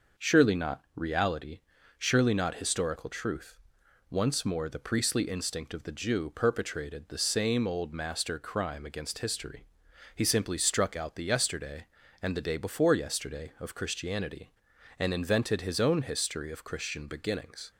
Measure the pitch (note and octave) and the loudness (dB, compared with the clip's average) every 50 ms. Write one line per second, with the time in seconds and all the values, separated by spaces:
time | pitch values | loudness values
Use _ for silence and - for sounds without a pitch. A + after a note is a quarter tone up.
0 | _ _ _ _ - - - D#3+ C#3 A2 F#2+ F2 E2 D2+ C2+ - _ _ _ - | _ _ _ _ 0 8 8 10 10 8 6 2 0 -2 -2 -6 _ _ _ -6
1 | E2+ D#2+ D#2 E2 G2 F#2+ E2 D2+ D2 D2+ D#2 - _ _ _ _ - - _ _ | -4 0 2 4 4 2 2 -2 -6 -10 -14 -14 _ _ _ _ -20 -20 _ _
2 | - - - B2+ B2+ A#2+ G#2+ F#2+ F#2 E2+ D#2+ - D#2+ - - - - D#2+ D#2 - | 0 4 6 6 6 6 4 4 2 0 -2 -2 -2 -2 0 2 0 0 -2 -4
3 | - - - - - A2+ E2 D2+ - - - - - - _ _ _ _ _ _ | -8 -10 -10 -4 -2 -2 -2 -2 -8 -14 -20 -20 -20 -20 _ _ _ _ _ _
4 | _ _ - F#2+ G2+ C3+ C#3 - - G#2 F2 E2 D#2+ D#2 - D#2+ _ - A#2 A2+ | _ _ 0 2 2 2 2 2 0 0 0 0 -2 -4 -6 -8 _ 0 0 2
5 | A2+ - - B2 - - F#2 F2+ - - - E2 D#2 - - D#2+ - - D2+ - | 2 2 2 0 0 0 -2 -4 -4 -4 -4 -6 -6 -6 -10 -8 -8 -8 -8 -4
6 | - A2+ A#2+ F#2+ D#2+ D2+ - - - A#2 A#2 - F#2+ - - D#2+ D2 D2 D2+ D2+ | -2 0 0 0 0 -4 -2 2 2 2 2 2 -6 -4 -6 -6 -8 -8 -10 -12
7 | D#2 - - - - - - A2 G#2+ A2+ A#2 A#2+ A#2 F#2+ F2 F2 F2 D2+ D#2 D#2+ | -12 -10 -4 -2 0 0 2 2 2 2 2 2 2 0 0 -2 -4 -4 -4 -4
8 | D#2 E2 D#2+ - - - E2+ D#2 - - - G#2+ F#2+ E2 D2 D2+ D2 D2 - D#2 | -4 -4 -2 -2 -2 -2 -4 -6 -8 -2 -2 0 0 0 -4 -8 -10 -8 -8 -8
9 | D#2 - - - - A2+ - - - - - - - - _ _ _ - _ - | -8 -8 -6 -4 -4 -4 -4 -4 -6 -10 -12 -14 -20 -20 _ _ _ -20 _ -20
10 | - - - - A2 - - A2 F#2+ - F2+ E2 - - - - G2 - - E2 | -20 -14 -4 0 2 4 4 2 2 0 -2 2 2 2 4 4 2 2 0 -6
11 | D#2+ D#2+ _ - E2+ F2+ A#2 B2+ - - - C#2 C#2+ C#2+ C#2+ C#2 - _ _ _ | -6 -6 _ -6 0 0 2 2 2 0 -2 -6 -8 -10 -10 -12 -14 _ _ _
12 | - - - _ - F#2+ F2+ F2 D2 E2 D#2+ D#2 - - - - D3+ E3+ D3+ F2+ | -20 -20 -12 _ -4 -2 -2 -2 -2 -2 -2 -2 -4 -6 0 4 6 6 6 4
13 | C#2+ C2+ - - - - C2+ D2 D#2+ - - - D#2+ D#2+ - - G2 E2+ - - | 2 -2 -4 -6 -6 -6 -8 -8 -10 -12 -10 -10 -10 -10 -6 -6 -4 -4 -4 -6
14 | - F2 G2 G#2 G2 - - - D#2+ - _ _ _ _ _ _ - - - - | -4 -4 -2 -2 -4 -4 -6 -10 -16 -20 _ _ _ _ _ _ -20 -20 -4 0
15 | F#2 F#2 F2+ F2 F2 D#2+ G#2 A2 A2+ - A2 F2 F2+ F#2+ E2+ F#2+ A2 C#3+ E3+ E3 | 0 2 2 0 2 4 4 2 4 2 -2 0 0 -2 2 2 4 4 4 2
16 | - - D2+ - - - - D#2+ D2 D#2 D#2 - - - - D#2+ - - - D2+ | 0 -2 -2 -2 -2 -2 -2 -6 -6 -6 -10 -10 -8 -8 -6 -6 -6 -6 -6 -8
17 | D2+ C#2+ D2+ D2 - G#2 G#2 - - - - - - - _ | -8 -8 -10 -4 -2 -2 -2 -2 -4 -10 -14 -16 -16 -16 _